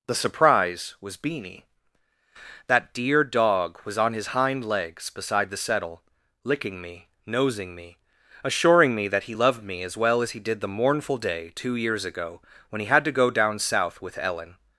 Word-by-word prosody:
The - - -2
surprise 90 -1 +3
was 100 -1 -11
Beanie. 140 - -8 1.0
That - - +3
dear 140 +5 +3
dog 110 - +1
was 105 +1 -8
on 110 +1 +2
his 105 -2 -6
hind 130 -1 0
legs 95 -6 -4
beside - - -2
the - - -8
settle, 85 +1 -3 0.4
licking 95 -2 -3
me, 85 0 -15 0.2
nosing 110 -6 -2
me, 85 0 -18 0.5
assuring 170 -7 +6
me 105 -1 -2
that 100 0 0
he 115 - -10
loved 115 +1 +2
me 95 -3 -8
as 90 +2 -8
well 115 +1 +3
as 120 - -2
he 115 - -10
did 110 0 -4
the - - -4
mournful 135 +7 0
day 85 -6 -5
two 125 -1 -5
years 110 -4 -2
ago, 85 0 -8 0.3
when 110 - -7
he 105 - -5
had 145 +5 +6
to 155 - -1
go 125 -2 +4
down 105 -3 +1
South - - 0
with - - -12
Ellen. 85 +1 -5
110 Hz, 185 wpm, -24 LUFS, 90-125 Hz, 1.0 s, assuring